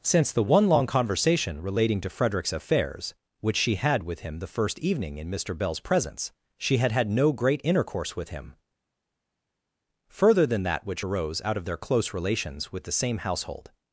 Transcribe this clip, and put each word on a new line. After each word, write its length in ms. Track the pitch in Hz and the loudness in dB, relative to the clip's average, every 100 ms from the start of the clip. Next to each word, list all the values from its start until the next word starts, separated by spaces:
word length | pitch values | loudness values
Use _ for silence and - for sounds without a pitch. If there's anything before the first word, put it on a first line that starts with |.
Since 280 | - 170 147 | 2 2 2
the 100 | - | 0
one 260 | 104 175 208 | 4 4 6
long 200 | 165 120 | 4 4
conversation 720 | 135 117 92 160 170 - 73 | 0 0 2 2 2 -2 -4
relating 400 | 92 98 110 101 | -2 0 2 2
to 80 | 90 | -2
Frederick's 440 | - 120 98 - | 0 0 0 -2
affairs, 600 | 80 - 151 73 - - - _ _ | -6 0 0 0 -6 -12 -12 _ _
which 180 | 110 107 | -2 0
she 180 | - | 0
had 260 | 95 139 127 | 0 0 0
with 200 | 85 82 | -2 -8
him 180 | - 80 | -8 -8
the 80 | 87 | -6
first 320 | - 104 - | -2 -2 0
evening 380 | 175 170 80 73 | -2 -2 -4 -6
in 120 | 80 | -6
Mister 240 | 92 - | -6 -6
Bell's 260 | 82 92 80 | -2 -2 -4
presence, 520 | - 190 92 - - _ _ _ | 0 0 0 -8 -12 _ _ _
she 200 | - 123 | 0 2
had 140 | 123 | 2
had 160 | 117 110 | 2 2
no 240 | 110 151 | 4 2
great 300 | 123 123 147 | 2 0 2
intercourse 520 | 156 180 - 92 82 | 2 2 0 -4 -4
with 140 | - 82 | -6 -6
him, 260 | 73 64 - _ _ _ _ _ _ _ _ _ _ _ _ _ _ _ | -8 -10 -18 _ _ _ _ _ _ _ _ _ _ _ _ _ _ _
further 380 | - 208 208 143 | 4 6 6 4
than 160 | 110 | 2
that 200 | 90 80 | 0 -2
which 220 | 98 90 | -2 -4
arose 360 | 95 98 78 80 | -2 0 -2 -2
out 140 | 104 104 | -4 -4
of 100 | 87 | -4
their 120 | 85 | -8
close 360 | - 123 - | 0 0 0
relations 580 | 92 90 113 80 71 - | -4 -2 -2 -4 -10 -10
with 100 | 92 | -10
the 100 | - | -6
same 260 | - 123 107 | -4 -2 -4
household. 520 | 98 90 - - - _ _ | -4 -4 -6 -10 -14 _ _